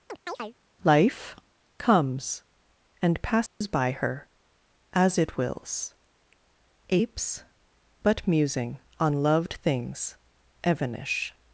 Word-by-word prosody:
Life 155 - +5 0.4
comes, 135 - +3 0.6
and 170 -2 +2
passes 225 -2 -1
by 130 -8 +1
her, 140 +1 -4 0.7
as 185 0 +4
it 165 - +2
wills; 125 -1 -3 1.0
apes 200 +6 0 0.6
But 210 +1 +2
musing 140 -7 +1 0.2
on 150 -3 +2
loved 160 +4 +3
things 135 -7 -2 0.5
evanish. 145 -9 -1
160 Hz, 85 wpm, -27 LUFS, 135-185 Hz, 1.0 s, Life